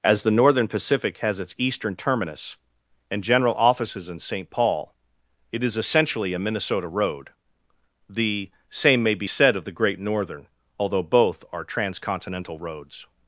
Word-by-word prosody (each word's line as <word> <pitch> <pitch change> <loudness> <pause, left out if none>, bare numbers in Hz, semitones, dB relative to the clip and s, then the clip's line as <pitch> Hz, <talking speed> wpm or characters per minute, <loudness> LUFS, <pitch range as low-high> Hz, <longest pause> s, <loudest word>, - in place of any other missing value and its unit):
As 105 -1 +4
the 110 - +3
Northern 120 +1 +5
Pacific - - -1
has 105 -3 -1
its 90 -2 -7
eastern 125 -6 -1
terminus - - -3 0.5
and 100 0 -3
general 120 +1 +4
offices 115 -6 +1
in 85 - -9
Saint - - -7
Paul, - - -1 0.6
it 115 - -4
is 120 -3 0
essentially 110 - +2
a 90 - -3
Minnesota 100 -3 -2
road. 85 -6 -3 0.8
The 105 -2 -2 0.2
same 130 -6 +5
may 110 -1 +4
be 105 -1 -5
said 95 - +5
of - - -6
the - - -9
Great - - 0
Northern, 100 -8 -4 0.3
although 100 -2 0
both 120 +9 +3
are - - -7
transcontinental 90 -3 -5
roads. 75 -6 -12
105 Hz, 155 wpm, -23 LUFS, 90-115 Hz, 0.8 s, Northern